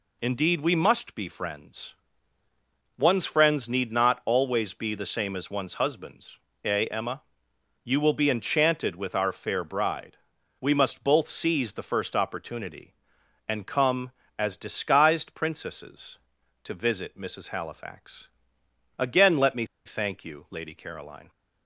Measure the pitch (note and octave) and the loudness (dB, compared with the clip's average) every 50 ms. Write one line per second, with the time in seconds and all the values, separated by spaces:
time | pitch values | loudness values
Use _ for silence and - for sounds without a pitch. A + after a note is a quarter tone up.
0 | _ _ _ _ A#2 A#2+ B2+ A#2 D3+ E3+ F3 D#3 C#3+ E3+ F3+ D#3+ E3 G3+ A#3+ - | _ _ _ _ -2 -2 0 2 2 0 0 2 2 2 2 4 4 4 2 2
1 | - - _ - G2 E2+ - - F#2 E2+ D#2 D2 D2+ - - - - - _ _ | -2 -10 _ -8 -8 -8 -6 -6 -6 -6 -6 -10 -14 -18 -16 -16 -16 -16 _ _
2 | _ _ _ _ _ _ _ _ _ _ _ _ _ _ _ _ _ _ _ - | _ _ _ _ _ _ _ _ _ _ _ _ _ _ _ _ _ _ _ 2
3 | C3+ E3+ F#3+ F#3+ - - - D#3 D#3 D3+ D3+ C#3+ A#2+ A#2 B2 C3 B2+ A2 A2+ A#2+ | 4 4 4 4 0 0 4 6 6 6 6 2 -2 -2 -2 -2 -2 0 2 4
4 | A#2+ B2 B2 - _ A2 A#2 B2+ C#3 B2+ B2 A#2 A2 G2+ - _ A2 A2 G#2+ G2 | 4 4 4 2 _ 2 2 2 2 2 0 0 0 -2 -6 _ -4 -4 -2 -4
5 | G2 - - A#2 G#2 G2+ G2 F#2 F2+ - G2 G2+ F#2+ F2+ - - - D3 B2+ G2+ | -4 -4 -2 -2 -2 -2 -2 -4 -6 -4 -4 -6 -6 -6 -2 -2 -2 -2 -2 -8
6 | E2+ C#2+ C#2 - - - - _ _ _ _ _ - G#2+ G#2 G2+ A2 - - A2 | -14 -14 -14 -18 -20 -20 -20 _ _ _ _ _ -2 0 0 0 0 0 -2 -4
7 | A#2 A#2+ C3 C#3+ _ _ _ _ _ _ _ _ _ _ _ _ _ A#2 B2+ D3 | -4 -4 -6 -8 _ _ _ _ _ _ _ _ _ _ _ _ _ -2 0 4
8 | D3 D#3 C#3+ A#2+ D3 C#3+ B2+ A#2 - - - D#3 D3+ E3 E3 - - G#2 E2+ F2 | 4 2 4 4 2 2 2 0 -2 0 2 4 4 4 2 0 -2 -4 -4 -4
9 | G2 F2+ - G2 F#2+ F#2+ F2+ - - G#2+ G2 F#2 F2 D2+ F#2+ G2+ G#2 F#2+ D#2+ C2 | -6 -2 0 0 0 0 -2 -4 -4 -2 -2 -2 -4 -4 -2 -2 -2 -2 -2 -4
10 | G1+ - _ _ _ _ _ _ _ _ _ _ - C#3 D3 C#3+ C#3 B2 - - | -10 -16 _ _ _ _ _ _ _ _ _ _ -2 0 2 4 2 2 0 -2
11 | _ C#3 C#3+ E3 D3+ - - - - E3 E3+ D3 B2+ G#2 - - G#2+ - A#2+ A2+ | _ 4 4 4 4 0 -8 -2 0 0 0 0 -2 -4 -6 -10 -6 -2 -2 -2
12 | G2 - - G#2+ G2 - - F2 - - A#2+ A#2 G#2 F2+ D2+ - D#2 - _ _ | -2 0 0 0 0 0 -4 -12 -10 -8 -8 -8 -8 -8 -10 -14 -18 -20 _ _
13 | _ _ _ _ _ _ _ _ _ - A2 G#2+ G2 - - C#3+ C#3 C3 B2+ B2+ | _ _ _ _ _ _ _ _ _ -6 -6 -6 -6 -4 0 2 2 2 2 0
14 | B2+ B2 _ _ _ _ _ - G#2+ G#2+ - - - G#2+ - - - - C#3+ C#3 | -6 -10 _ _ _ _ _ -4 -4 -4 -4 -6 -10 -6 -6 -6 0 4 6 6
15 | D3+ D#3+ E3 D#3+ - - _ - D#3+ D#3+ D#3 - - C3+ - - - - - - | 6 6 4 2 -4 -10 _ -4 -4 -4 -4 -6 -8 -8 -10 -10 -14 -16 -18 -18
16 | - - - _ _ _ _ _ _ _ _ _ _ - G#2 E2+ G#2+ A#2 A2 F#2+ | -18 -18 -18 _ _ _ _ _ _ _ _ _ _ -10 -8 -2 0 -2 0 -2
17 | F#2 - _ G2 G2 F2+ - G2 F2 - - F#2 E2 D#2+ D#2 - - G1+ - - | -6 -10 _ -10 -8 -8 -8 -8 -10 -8 -6 -6 -6 -8 -10 -12 -14 -14 -14 -16
18 | _ - - - - _ _ _ _ _ _ _ _ _ _ _ _ _ _ - | _ -20 -20 -20 -20 _ _ _ _ _ _ _ _ _ _ _ _ _ _ -4
19 | C3 B2+ A2+ F3+ G3 F#3+ E3+ C#3 C3+ C3+ - A#2+ A#2 - _ _ _ - - A2+ | -4 0 6 6 6 6 8 6 4 2 2 0 -6 -6 _ _ _ -10 -4 -2
20 | G#2 G2+ F#2 - - E2 D2 C#2+ D2 _ - E2 E2 D#2+ D#2+ - - E2+ E2 D#2 | -2 -2 -4 -6 -12 -14 -14 -14 -16 _ -10 -10 -10 -10 -14 -14 -14 -12 -12 -12
21 | C#2+ D2 D2 - D2+ F2 _ _ _ _ _ _ _ | -12 -14 -16 -18 -20 -20 _ _ _ _ _ _ _